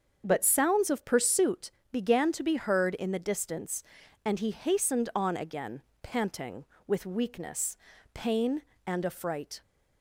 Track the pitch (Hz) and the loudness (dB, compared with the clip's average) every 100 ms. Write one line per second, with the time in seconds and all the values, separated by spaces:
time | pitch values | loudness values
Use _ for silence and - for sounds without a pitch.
0 | _ _ 196 185 - - 302 415 381 277 | _ _ 2 4 4 4 4 4 2 -2
1 | - 240 - - 339 - - _ _ 254 | 2 2 4 4 4 2 -8 _ _ -4
2 | 190 240 311 320 311 311 - 190 185 185 | 2 4 4 0 0 0 2 2 2 0
3 | 185 190 180 196 - 160 - - - - | -2 -2 -2 -2 -4 -6 -6 -10 -10 -20
4 | - _ 220 202 220 - 311 392 - 254 | -20 _ -2 0 -2 -2 0 2 2 0
5 | 233 202 190 170 160 151 120 123 _ _ | 0 0 -2 -2 -6 -8 -8 -10 _ _
6 | - 247 208 - 131 98 151 _ - 196 | -6 -2 -2 -4 -10 -10 -16 _ -4 -2
7 | 190 190 240 190 165 - - - - - | -2 -2 -4 -4 -10 -6 -6 -6 -20 -20
8 | _ - 240 226 240 294 _ _ - 180 | _ -6 -2 0 0 -2 _ _ -4 -2
9 | 175 - 175 151 - - _ _ _ _ | -2 -4 -6 -6 -8 -14 _ _ _ _